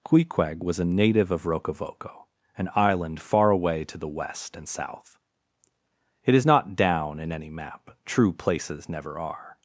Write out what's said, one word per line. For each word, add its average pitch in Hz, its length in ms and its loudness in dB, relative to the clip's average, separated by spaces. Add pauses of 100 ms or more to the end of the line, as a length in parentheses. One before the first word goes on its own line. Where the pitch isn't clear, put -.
Queequeg 87 600 2
was 87 160 -2
a 90 60 0
native 101 460 4
of 85 120 -2
Rokovoko, - 800 -6 (320)
an 92 180 -4
island 90 460 2
far 107 280 4
away 87 360 2
to - 120 -16
the 80 100 -8
West 76 500 -10
and 78 120 -16
South. - 520 -12 (1040)
It 127 100 4
is 131 120 4
not 143 320 2
down 80 440 0
in 80 120 -6
any 78 180 -10
map; 78 420 -14 (120)
true 107 280 2
places 78 580 -6
never 76 300 -10
are. 78 260 -10 (180)